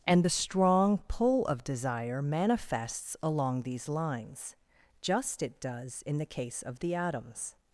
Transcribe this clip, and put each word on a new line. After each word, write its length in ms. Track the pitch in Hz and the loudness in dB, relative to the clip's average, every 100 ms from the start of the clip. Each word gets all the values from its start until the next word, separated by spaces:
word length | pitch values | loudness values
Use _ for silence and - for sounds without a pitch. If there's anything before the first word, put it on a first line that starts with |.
And 180 | - 180 | 6 6
the 80 | 175 | 6
strong 680 | - - 190 185 185 196 208 - | 0 -2 4 6 6 6 2 0
"pull" 380 | - 240 262 - | 2 4 4 2
of 180 | 127 | -2
Desire 580 | 135 127 131 117 120 131 | -4 -4 -2 -2 -2 -2
manifests 920 | 143 156 202 233 - 117 113 - - - | 0 2 2 2 0 -4 -4 -8 -10 -4
along 400 | 160 156 131 127 | -2 0 0 0
these 260 | 123 123 151 | -4 -6 -4
lines, 680 | 151 160 123 110 127 - - _ _ _ _ | -2 -2 -4 -8 -14 -16 -16 _ _ _ _
just 400 | - 202 269 - | 0 0 -2 -6
it 180 | 143 - | -6 -6
does 420 | 131 120 127 - - | -8 -8 -10 -10 -4
in 120 | 147 | -4
the 80 | 156 | -4
case 360 | - 120 - | -6 -6 -8
of 180 | - 127 | -10 -6
the 160 | 170 175 | -4 -2
Atoms. 600 | 175 139 117 - - _ _ | -2 -4 -8 -12 -12 _ _